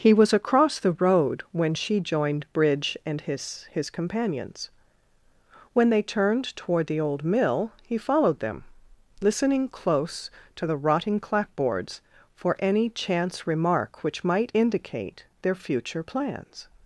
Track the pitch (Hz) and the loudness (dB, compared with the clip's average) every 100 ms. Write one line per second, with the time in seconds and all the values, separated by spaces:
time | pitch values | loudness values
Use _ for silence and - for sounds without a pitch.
0 | 220 214 214 208 - 262 302 - 190 165 | 8 8 6 4 2 2 2 2 -2 2
1 | 185 190 135 139 - 165 160 160 - 208 | 4 4 2 -2 -6 -2 -2 -2 -2 -2
2 | 170 156 147 147 - - 151 143 - - | 0 -2 0 -2 -4 2 2 2 -2 -8
3 | - 147 - 139 - - - 165 143 - | -6 -6 -6 -8 -8 -14 -8 -6 -6 -6
4 | 175 220 233 139 98 - - _ _ _ | -4 -4 -4 -4 -8 -12 -18 _ _ _
5 | _ _ _ _ _ - - 240 233 214 | _ _ _ _ _ -20 -4 2 4 2
6 | 214 220 196 233 262 - - 170 156 156 | 0 0 2 2 -4 -10 -2 -2 0 -2
7 | 151 143 156 220 175 127 220 _ _ 226 | -2 -2 0 0 2 0 -4 _ _ -6
8 | - 294 233 147 110 78 - - - - | 0 2 2 0 -6 -8 -14 -20 -20 -20
9 | _ - 202 - 277 269 262 - 190 147 | _ -2 -2 2 0 2 -2 -4 0 0
10 | 165 - - - - - 165 147 151 156 | 0 -8 -16 -20 -20 -8 -4 0 2 2
11 | 220 208 - 208 208 - 135 95 - - | 2 -2 0 -2 -2 -2 0 0 -6 -14
12 | _ - _ _ 180 - 190 208 226 - | _ -20 _ _ -4 0 0 2 0 -4
13 | - 175 180 - - 160 170 165 107 - | -2 -2 -2 -4 -4 0 2 0 -2 -4
14 | 151 - 175 185 240 214 233 202 - 123 | -6 -2 0 0 0 2 2 0 -4 -8
15 | 95 - - _ 185 185 - 127 - 165 | -8 -12 -20 _ -4 -4 -2 -2 -2 -10
16 | 160 262 285 143 - - - - | -6 -6 -4 -6 -12 -20 -20 -20